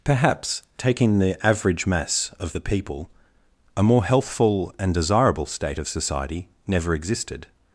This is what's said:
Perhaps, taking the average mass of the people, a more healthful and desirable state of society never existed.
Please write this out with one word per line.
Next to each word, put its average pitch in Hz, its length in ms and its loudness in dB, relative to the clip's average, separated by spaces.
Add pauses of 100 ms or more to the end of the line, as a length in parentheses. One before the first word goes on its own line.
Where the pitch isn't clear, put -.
Perhaps, - 600 0 (160)
taking 120 400 2
the 95 260 2
average 104 400 2
mass - 540 -2
of 85 160 -8
the 85 80 -6
people, 82 480 -4 (640)
a 98 80 2
more 113 220 4
healthful 110 760 2
and 92 160 0
desirable 87 520 2
state - 340 -6
of 76 100 -8
society 78 600 -6 (180)
never 85 280 0
existed. 76 520 -6 (300)